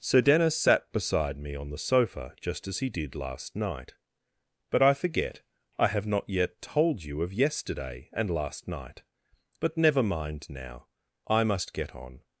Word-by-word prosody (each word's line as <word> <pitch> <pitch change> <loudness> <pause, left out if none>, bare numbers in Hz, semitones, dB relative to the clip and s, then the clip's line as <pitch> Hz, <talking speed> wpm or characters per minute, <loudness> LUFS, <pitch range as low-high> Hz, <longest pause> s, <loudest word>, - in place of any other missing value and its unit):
Sir 130 - +6
Dennis 160 +4 +5
sat - - +4
beside 70 -1 0
me 70 0 -8
on 70 0 -7
the 75 - -7
sofa 120 - +1
just - - -5
as 95 - -2
he 130 - -1
did 75 - -5
last 65 -2 -7
night - - -4 0.8
but - - +3
I 135 +1 +9
forget, 160 +4 -2 0.4
I - - +5
have 105 0 -2
not 100 -1 0
yet 90 -2 -1
told 155 - +1
you 75 +1 -5
of 90 +3 -2
yesterday 95 - -2
and 110 -3 -1
last 75 -4 -3
night; - - -8 0.6
but 165 0 -1
never 155 -4 +6
mind 75 - -3
now, 65 -3 -11 0.4
I 110 +1 +4
must 100 -5 -1
get - - -5
on. 65 +1 -13
95 Hz, 175 wpm, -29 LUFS, -, 0.8 s, I